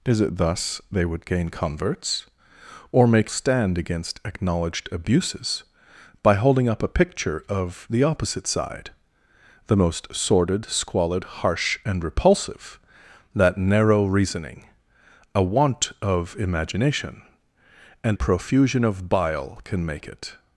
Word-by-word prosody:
Is 120 -4 +2
it 100 -5 0
thus 85 0 -1
they 90 -4 +1
would 85 -1 -6
gain 90 -2 -2
converts, 80 -4 -3 0.7
or 125 -1 +7
make 110 -2 +5
stand 120 -10 0
against 85 0 -5
acknowledged 85 -2 -4
abuses, 85 -2 -1 0.6
by 105 -1 +7
holding 130 +1 +4
up 110 - -3
a - - -3
picture 180 0 0
of 95 -2 -5
the 115 +4 +3
opposite 145 -8 -1
side, - - -4 0.8
the 110 - +4
most 85 -4 0
sordid, 95 +4 +2
squalid, 90 +1 -1
harsh, - - -1
and 90 -4 -3
repulsive, 80 - +1 0.6
that 90 +1 +4
narrow 105 +2 +4
reasoning, 95 -5 -2 0.7
a 95 - +4
want 130 +7 +2
of 90 -3 -2
imagination, 95 - -2 0.8
and 110 -4 +1
profusion 120 +7 +2
of 95 -5 -2
bile 80 -5 -1
can 85 - -4
make 75 -3 -7
it - - -13
95 Hz, 125 wpm, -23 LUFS, 85-110 Hz, 0.8 s, or